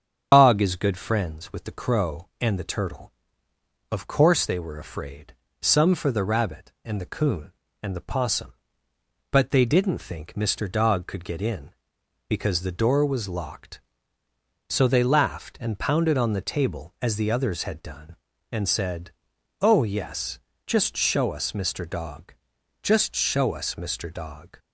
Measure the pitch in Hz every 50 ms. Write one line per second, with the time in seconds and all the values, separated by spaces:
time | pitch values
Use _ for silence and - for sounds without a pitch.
0 | _ _ _ _ _ _ 139 139 139 127 113 101 104 92 90 - - 101 92 -
1 | - - 113 107 92 82 80 80 - - - 87 - - - - - - 120 110
2 | 95 82 73 82 - _ _ _ 123 113 104 90 90 - - - 101 85 76 -
3 | - - _ _ _ _ _ _ _ _ _ _ _ _ _ _ _ _ 117 107
4 | - - - - 147 170 170 - - - 95 90 82 82 76 76 71 - - -
5 | 76 71 69 71 76 - - _ _ _ _ _ - - - 147 156 185 180 -
6 | - 143 117 110 95 98 110 117 117 92 80 - - - _ _ _ 117 107 101
7 | - - - - 151 147 104 80 73 - _ _ _ _ _ _ - 101 92 87
8 | - - - 131 127 117 - - - - - _ _ _ _ _ _ _ _ _
9 | _ _ _ _ _ _ - 139 131 - - 135 127 113 139 180 196 202 139 -
10 | - - - 78 78 - - 101 104 101 - - 110 92 - 110 110 113 101 90
11 | 85 - - 92 87 - 85 85 98 117 107 76 69 - _ _ _ _ _ _
12 | _ _ _ _ _ _ 123 - - 107 92 85 90 92 87 - 113 117 135 143
13 | 147 143 139 123 101 101 87 87 80 76 - - - - - - _ _ _ _
14 | _ _ _ _ _ _ _ _ _ _ _ _ _ _ - - 135 123 127 123
15 | 123 123 147 151 135 90 80 82 - - _ - - 113 107 - - - 143 165
16 | 165 160 151 131 120 113 104 98 - - - 147 139 110 85 71 71 - _ _
17 | - 120 107 101 107 107 110 131 131 107 87 - - - 80 78 - 82 73 71
18 | 78 78 82 _ _ _ _ _ _ _ - 110 101 - - - 98 92 87 87
19 | 90 - _ _ _ _ _ _ _ _ _ _ - 220 220 165 120 101 98 104
20 | 82 76 - - - - - - _ _ _ _ _ - - 214 - - - -
21 | - - - 147 131 101 76 73 - - - 104 92 - - - 90 82 - 85
22 | 82 78 71 - - - - _ _ _ _ _ _ _ _ _ - - 208 214
23 | - - - - - - - 139 135 110 82 76 - - - - 90 85 - -
24 | - 82 82 87 82 78 73 73 82 - - - _ _